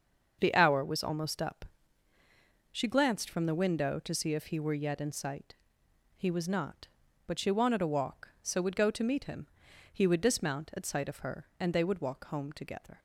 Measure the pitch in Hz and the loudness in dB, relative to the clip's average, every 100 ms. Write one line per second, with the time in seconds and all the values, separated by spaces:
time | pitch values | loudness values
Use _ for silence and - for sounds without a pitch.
0 | _ _ _ _ 175 - 165 139 156 156 | _ _ _ _ 2 6 6 6 0 -2
1 | - 156 156 - 160 - - _ _ _ | -2 -2 -4 -4 -6 -6 -16 _ _ _
2 | _ _ _ _ _ _ _ - 233 247 | _ _ _ _ _ _ _ -4 2 4
3 | 285 190 - 175 165 156 185 160 139 143 | 4 2 -4 -2 0 2 0 2 0 -2
4 | - 160 165 151 - 160 151 147 147 143 | -4 -4 -2 -2 -2 -4 -2 -2 -2 -4
5 | 147 - 139 147 - - _ _ _ _ | -6 -6 -8 -10 -14 -20 _ _ _ _
6 | _ _ 185 175 170 196 147 - - _ | _ _ -2 -2 -2 -2 -4 -10 -20 _
7 | _ _ - 170 - 202 247 226 165 147 | _ _ -8 -2 0 2 2 2 2 0
8 | 131 - - _ - 185 180 185 214 - | -2 -8 -20 _ -4 0 0 2 2 2
9 | 233 277 - - 147 _ - - - - | -2 -2 -4 -10 -12 _ -20 -20 -20 2
10 | 185 175 226 - 160 139 160 - - 147 | 4 6 4 2 -2 -2 -6 -8 -4 -4
11 | 143 - 135 - - _ 180 170 170 185 | -4 -6 -8 -8 -14 _ 0 2 2 0
12 | 139 135 - 151 139 - - - - - | -2 -6 -6 -6 -6 -10 -12 -12 -14 -20